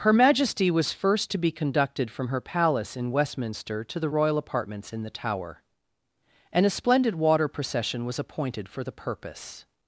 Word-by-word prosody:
Her 215 0 +6
majesty 245 -6 +6
was 165 -4 +2
first 195 +2 +1
to 200 - -1
be 170 -2 +1
conducted 140 -5 0
from 125 +2 -6
her 130 -1 -2
palace 155 -9 0
in 125 0 -3
Westminster 115 -6 -2
to 145 +9 -7
the 160 -2 -1
royal 150 0 +2
apartments 105 -7 -5
in 110 0 -6
the 110 - -8
Tower; 95 -7 -6 0.9
and 180 +4 +5
a 205 - +5
splendid 245 -1 +3
water 155 -1 +4
procession 120 -4 -3
was 125 0 -4
appointed 125 -8 -5
for - - -7
the - - -8
purpose. - - -9
145 Hz, 175 wpm, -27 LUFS, 120-170 Hz, 0.9 s, Her